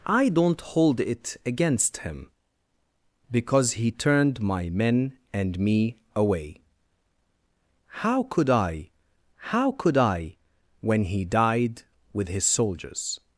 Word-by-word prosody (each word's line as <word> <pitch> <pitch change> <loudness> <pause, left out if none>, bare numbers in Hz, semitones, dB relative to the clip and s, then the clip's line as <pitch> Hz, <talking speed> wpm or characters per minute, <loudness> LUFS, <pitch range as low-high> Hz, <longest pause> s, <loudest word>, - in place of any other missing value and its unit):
I 240 +7 +4
don't 170 -1 +2
hold 160 -5 +2
it 120 0 -4
against 125 +1 +1
him, 70 -4 -11 1.0
because 120 +1 +2
he 115 +1 -1
turned 145 -3 +2
my 95 -4 -3
men 120 +7 0
and 95 -3 -3
me 110 +3 +1 0.2
away. 95 -8 -1 1.2
How 245 +4 -1
could 170 - 0
I 90 -9 0 0.4
how 255 +4 0
could 175 - 0
I 95 -8 +1 0.4
when 110 -1 +1
he 95 +1 -3
died 115 +4 +1 0.3
with 100 -2 -4
his 95 0 -1
soldiers?" 100 -8 0
115 Hz, 115 wpm, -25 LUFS, 100-140 Hz, 1.2 s, I